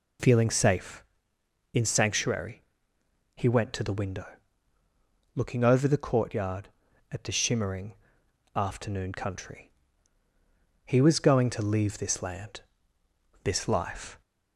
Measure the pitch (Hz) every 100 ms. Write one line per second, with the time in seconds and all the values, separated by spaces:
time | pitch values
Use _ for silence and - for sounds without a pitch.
0 | _ _ 127 117 113 - 113 82 - -
1 | _ _ _ _ _ _ _ 123 110 -
2 | 107 - - 98 92 - _ _ _ _
3 | _ _ _ - 123 120 107 - 98 101
4 | 98 95 - - _ _ _ _ _ _
5 | _ _ _ 139 113 120 120 127 139 147
6 | - 120 - 113 95 92 - _ _ _
7 | _ - - - - 120 98 95 101 -
8 | _ _ _ _ _ 110 98 - - 98
9 | 92 95 101 92 - - - _ _ _
10 | _ _ _ _ _ _ _ _ - 127
11 | 147 151 156 131 123 113 104 107 104 -
12 | 98 - 92 90 104 - _ _ _ _
13 | _ _ _ _ - 92 - 98 - -
14 | - - _ _ _